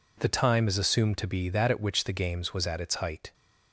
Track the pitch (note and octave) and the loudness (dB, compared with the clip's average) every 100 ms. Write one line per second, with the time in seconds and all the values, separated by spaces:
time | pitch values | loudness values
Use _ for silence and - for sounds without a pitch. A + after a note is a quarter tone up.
0 | _ - - - B2+ A#2 A2+ G2 F#2+ - | _ -4 -2 2 4 4 4 2 0 2
1 | G#2+ G2+ F#2+ F#2 F2+ G2 A#2+ B2 G#2 - | 2 0 -2 -2 0 0 2 0 0 -2
2 | - F#2+ F2+ F2 F2 F#2+ F2 E2 E2+ - | -4 -2 -2 -2 -4 -2 -2 -4 -4 -4
3 | F2+ D#2+ - _ _ _ _ | -4 -6 -14 _ _ _ _